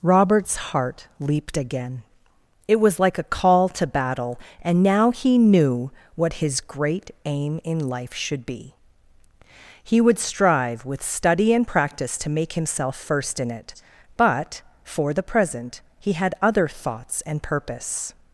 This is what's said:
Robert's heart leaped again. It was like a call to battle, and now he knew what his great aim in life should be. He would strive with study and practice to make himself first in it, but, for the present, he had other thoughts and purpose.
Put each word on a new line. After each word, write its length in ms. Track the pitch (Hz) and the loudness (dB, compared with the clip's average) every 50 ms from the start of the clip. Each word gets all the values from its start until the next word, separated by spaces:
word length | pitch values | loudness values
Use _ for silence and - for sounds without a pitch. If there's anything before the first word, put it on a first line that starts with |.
| - | 4
Robert's 520 | 165 185 190 202 185 214 214 - - - | 4 4 4 6 4 2 2 2 -2 -8
heart 500 | - - - - 147 127 127 - - - _ _ _ | -6 -6 -4 -2 -2 -2 -2 -6 -12 -20 _ _ _
leaped 380 | 143 143 147 151 - - - | -2 0 0 -2 -2 -4 -6
again. 440 | 156 135 120 143 127 123 123 127 123 - _ _ _ _ _ _ _ _ _ _ _ _ | -6 -4 -4 -6 -6 -6 -8 -10 -12 -14 _ _ _ _ _ _ _ _ _ _ _ _
It 120 | - 214 226 | 0 2 4
was 200 | 214 214 170 - | 4 2 4 4
like 200 | 190 185 - - | 2 2 2 -2
a 40 | 156 | -6
call 460 | _ - - - 185 180 180 185 185 | _ -4 2 6 6 6 6 4 2
to 160 | - - 175 | 0 -4 -4
battle, 540 | 135 - 143 131 127 131 - 120 120 120 - - - - - - | -2 0 -2 -2 -2 -4 -4 -6 -6 -8 -10 -14 -20 -20 -8 -2
and 180 | 170 170 175 | 0 2 4
now 300 | 190 190 196 208 220 240 | 4 4 6 4 4 2
he 260 | 240 - - 254 247 | 2 2 2 4 4
knew 540 | 247 226 214 196 180 151 135 123 120 123 139 - - _ _ - | 6 6 8 8 6 6 4 2 -2 -6 -10 -12 -20 _ _ -4
what 260 | - 170 165 - - | -2 -2 -2 -2 -4
his 180 | 165 147 131 - | -4 -4 -4 -6
great 520 | - - - 139 147 147 165 196 _ - - _ _ | -8 -8 -6 -4 -2 -2 -2 -4 _ -14 -20 _ _
aim 340 | 151 143 143 143 147 151 165 _ | -6 -4 -4 -4 -4 -6 -6 _
in 240 | 165 165 160 147 | -4 -4 -4 -4
life 260 | 127 123 123 123 120 - | -4 -6 -8 -10 -10 -10
should 300 | - - - 151 135 120 | -10 -6 -6 -6 -6 -6
be. 300 | - 127 110 - 139 _ _ _ _ _ _ _ _ _ _ _ _ _ _ - _ - - - - - - _ | -10 -10 -10 -12 -18 _ _ _ _ _ _ _ _ _ _ _ _ _ _ -20 _ -20 -20 -20 -20 -20 -20 _
He 180 | - 226 226 | 2 2 4
would 160 | 233 240 214 | 6 6 4
strive 680 | - - - - - 202 180 160 135 127 120 120 113 123 | 2 -2 -8 -2 2 4 4 4 2 0 -4 -6 -8 -8
with 160 | 131 139 - - | -10 -10 -8 -8
study 500 | - - - - 175 170 170 214 220 233 | -8 -8 0 0 2 2 4 4 2 4
and 160 | 240 240 | 2 0
practice 480 | - - 170 143 - - - 139 120 - - | 0 0 0 0 0 -4 -8 -8 -8 -6 -6
to 100 | - 151 | -6 -4
make 240 | 151 156 165 - - | -2 -2 -4 -4 -4
himself 420 | 175 160 - - - 139 131 135 | -6 -4 -4 -4 -4 -4 -4 -6
first 460 | - - - 156 143 131 - - - | -8 -4 -2 -2 -2 -2 -4 -6 -6
in 100 | 127 117 | -6 -6
it, 220 | 117 110 - - - - _ _ - - _ _ - | -6 -10 -12 -18 -20 -20 _ _ -20 -20 _ _ 0
but, 460 | - 233 208 127 131 156 - - - _ - _ _ _ | 2 2 2 2 0 -4 -8 -12 -18 _ -20 _ _ _
for 280 | - - - 147 143 | -8 -4 -2 -2 0
the 120 | 147 151 185 | 0 -2 -4
present, 580 | - - 233 196 160 - 120 117 123 - - _ _ _ | 0 0 0 0 0 -2 -8 -10 -10 -14 -16 _ _ _
he 160 | _ - 202 185 | _ -4 -4 -2
had 200 | 160 190 185 - _ | 0 -2 -2 -2 _
other 280 | 190 220 214 208 170 143 | 0 2 2 2 0 0
thoughts 500 | - - - 135 113 113 120 - - - - | -4 -8 -8 -8 -8 -8 -10 -10 -10 -10 -6
and 180 | 151 151 151 - | -6 -6 -6 -4
purpose. 720 | - 151 147 - - 120 120 - - - - - - - _ _ _ | -4 -4 -4 -4 -8 -12 -10 -10 -10 -8 -8 -10 -12 -14 _ _ _